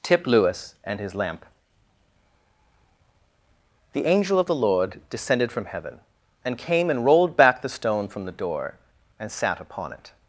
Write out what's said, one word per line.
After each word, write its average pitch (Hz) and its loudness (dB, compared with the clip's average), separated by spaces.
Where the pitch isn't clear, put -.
Tip 175 2
Lewis 101 2
and 104 -8
His 98 -8
Lamp." 92 -6
The 143 -4
angel 190 2
of 180 2
the 175 0
Lord 95 0
descended 120 0
from 107 -6
heaven, 78 -12
and 127 -4
came 170 0
and 123 0
rolled 165 6
back 127 6
the 127 -6
stone 104 -4
from 101 -10
the 92 -10
door, 82 -6
and 107 -10
sat 95 -4
upon 85 -10
it." - -20